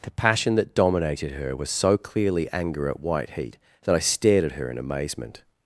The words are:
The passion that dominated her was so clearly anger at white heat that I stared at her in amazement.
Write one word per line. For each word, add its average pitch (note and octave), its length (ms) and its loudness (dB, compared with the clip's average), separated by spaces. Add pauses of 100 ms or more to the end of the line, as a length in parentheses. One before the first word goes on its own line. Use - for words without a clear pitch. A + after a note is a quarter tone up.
The - 80 -12
passion A2+ 440 2
that G#2+ 180 0
dominated D#2+ 600 2
her C2+ 220 -6
was C#2+ 140 -8
so G2 280 2
clearly F#2+ 540 -2
anger D#2 380 -4
at C2+ 100 -6
white D2+ 320 -4
heat B1+ 260 -8 (260)
that F#2 120 2
I E2 40 2
stared G2+ 440 4
at C#2+ 100 -2
her C2 160 -8
in B1 80 -8
amazement. C2+ 680 -8 (220)